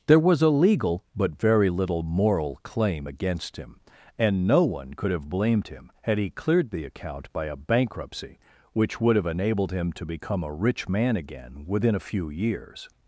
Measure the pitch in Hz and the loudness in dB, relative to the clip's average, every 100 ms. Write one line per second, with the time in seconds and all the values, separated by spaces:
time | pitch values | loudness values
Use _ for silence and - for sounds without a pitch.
0 | - 160 165 156 160 143 185 185 92 87 | 6 6 6 4 4 6 4 4 0 -2
1 | _ - 95 78 110 110 98 87 90 82 | _ -2 -2 2 2 4 4 2 -2 -2
2 | 82 87 107 92 73 - - 117 107 80 | -2 0 2 0 -2 -8 -8 -2 -2 -2
3 | 71 71 95 87 - - 67 - _ - | -8 -4 -4 -4 -8 -12 -14 -18 _ -20
4 | - - 110 98 92 147 156 76 67 71 | -20 -2 2 2 4 4 2 -2 -10 -6
5 | 101 87 73 92 110 113 - - - _ | -2 -2 -2 -2 2 0 -2 -14 -18 _
6 | - 107 98 - - 175 127 90 69 - | -2 -2 -2 -4 0 0 0 -6 -8 -10
7 | 87 71 73 82 78 73 71 117 127 - | -10 -10 -8 -6 -6 -8 0 2 2 -4
8 | 82 - - - _ _ _ 110 110 - | -10 -12 -14 -18 _ _ _ 0 0 2
9 | 117 110 85 82 104 107 92 92 87 - | 4 4 2 0 0 0 0 0 -2 -4
10 | 80 82 - 98 78 76 110 123 - 98 | -8 -8 -4 -4 -4 -2 0 0 -4 -2
11 | 123 104 71 69 62 69 73 104 113 101 | 0 -2 -4 -14 -14 -14 -4 0 2 0
12 | - 104 80 76 113 101 - - - _ | -2 -4 -4 -2 -2 -4 -8 -18 -20 _